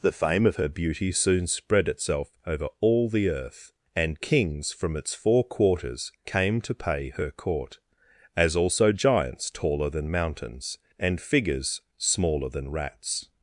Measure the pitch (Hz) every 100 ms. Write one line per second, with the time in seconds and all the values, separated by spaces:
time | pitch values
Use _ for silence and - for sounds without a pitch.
0 | 92 - 80 92 110 - 73 73 82 80
1 | 92 82 95 92 87 - _ 104 80 -
2 | - 73 71 _ - 76 78 _ 110 117
3 | 117 107 98 71 64 - - _ _ -
4 | 80 73 - 151 90 73 - - 85 78
5 | - - 107 123 120 - 101 90 62 62
6 | - _ - 98 95 113 - - - 71
7 | 69 - 73 - - 78 64 - _ _
8 | _ _ _ - 85 82 90 - 107 101
9 | 135 117 64 - - - 80 73 73 76
10 | 76 87 82 73 57 64 - - _ -
11 | 92 90 - 147 92 67 69 - _ _
12 | - - 85 76 65 69 69 76 71 _
13 | - - - _